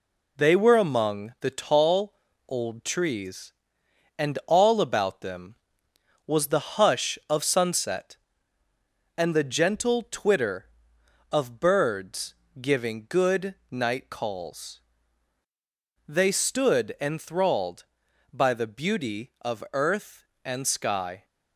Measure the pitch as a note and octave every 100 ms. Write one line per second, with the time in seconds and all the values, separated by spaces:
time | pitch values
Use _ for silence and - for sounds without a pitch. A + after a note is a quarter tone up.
0 | _ _ _ - D3 F3+ A3+ A#3 F3+ B2+
1 | G#2+ G2+ G#2 - C3+ - - D3+ D#3 F#3
2 | G#3 _ _ _ _ B2+ A#2 A2+ - -
3 | F3 A2 F#2+ - - _ _ _ _ _
4 | _ - D3 C#3 - E3+ G#3 A3 D3+ A2
5 | G2 - F#2+ F2+ F2+ - _ _ _ _
6 | _ _ - D3+ D3 D3+ - - G3+ B2
7 | - - - D3+ - F#3 F3+ E3 - F#2
8 | - - _ _ _ _ _ _ _ _
9 | _ - E3+ D#3 C#3+ B2+ E3+ G#3 A#3+ A#3+
10 | A3+ - G3+ F#3+ A2 F#2 - _ _ _
11 | _ _ _ D3+ B2 A#2 E3+ G3 C#3 G2
12 | F#2 - - _ _ C3+ B2 C3+ A#2 A2
13 | A2 F3 F#3 F#3+ G3 F#3+ _ B2+ A#2+ B2+
14 | _ - A2+ F#2+ E2 - - - _ _
15 | _ _ _ _ _ _ _ _ _ _
16 | - D3+ F#3+ F#3+ - B3+ C4+ C#3 G#2+ -
17 | C#3+ D#3 - E3+ F#3+ B2 F2+ F#2 _ _
18 | _ _ _ B2+ C3 A#2 A2 G#2+ E3 A3
19 | B2 G#2 B2 _ A#2+ A2+ - C#3 D3+ G#3
20 | - - _ _ C3 B2+ C3+ - A#2+ G2+
21 | F2+ F#2 _ _ _